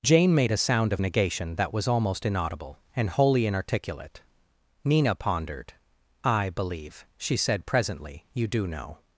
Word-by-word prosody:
Jane 165 +7 +7
made 130 -7 +4
a 110 - +2
sound 110 -1 +2
of 100 - -2
negation 95 -4 -1
that - - -1
was 110 +1 -2
almost 110 -4 0
inaudible, 85 -6 -4 0.2
and 115 -4 0
wholly 135 -3 +4
inarticulate. 95 -2 -5 0.6
Nina 145 -7 +3
pondered." 80 -2 -5 0.5
I 105 -5 +2
believe," 85 -5 -7
she - - -2
said - - 0
presently," 75 0 -2
you 120 -4 -1
do 110 -1 -1
know." 80 -4 -9
105 Hz, 150 wpm, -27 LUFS, 90-120 Hz, 0.6 s, Jane